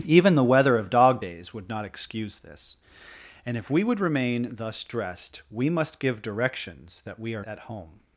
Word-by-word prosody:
Even 175 +3 +7
the 135 - +5
weather 130 0 +6
of 110 -3 -5
dog 125 +1 +6
days 85 0 -12
would 110 -5 -13
not 110 -2 -6
excuse 105 +1 -9
this; - - -12 0.7
and 120 -1 -5
if 115 +4 -10
we 165 +6 +3
would 235 -2 0
remain 125 -8 -1
thus 110 0 -7
dressed, 90 -7 -8
we 125 +7 -1
must 160 -2 -2
give 125 -6 -2
directions 100 -7 -5
that - - -14
we 115 0 -7
are 100 -2 -8
at 105 -1 -12
home. 100 -9 -15
120 Hz, 190 wpm, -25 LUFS, 105-130 Hz, 0.7 s, Even